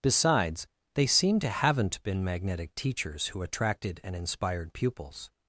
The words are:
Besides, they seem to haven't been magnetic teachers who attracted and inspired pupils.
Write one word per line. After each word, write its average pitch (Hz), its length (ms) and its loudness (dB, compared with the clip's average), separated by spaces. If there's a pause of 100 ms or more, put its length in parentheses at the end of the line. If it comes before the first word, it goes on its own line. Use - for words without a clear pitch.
Besides, 123 600 4 (300)
they 143 100 4
seem 202 360 4
to 120 80 -2
haven't 127 520 2
been 95 220 -2
magnetic 90 500 -2
teachers - 540 -4
who 92 160 -4
attracted 104 580 -2
and 92 140 -6
inspired 87 560 -4
pupils. - 580 -6 (180)